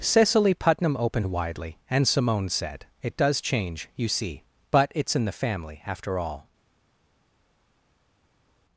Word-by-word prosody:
Cecily 215 -3 +6
Putnam 165 -4 +2
opened 115 -4 -1
widely, 85 -1 -5
and 135 +1 +2
Simone 110 -8 +2
said, - - -3 0.2
"It - - -6
does 140 -1 +3
change, 90 - -3
you 120 - -2
see. 100 - -2 0.3
But 140 0 +5
it's 150 0 0
in 125 -6 +1
the 100 - -2
family, 85 - -5
after 95 -1 -5
all." 75 -5 -6
110 Hz, 130 wpm, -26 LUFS, 85-140 Hz, 0.3 s, Cecily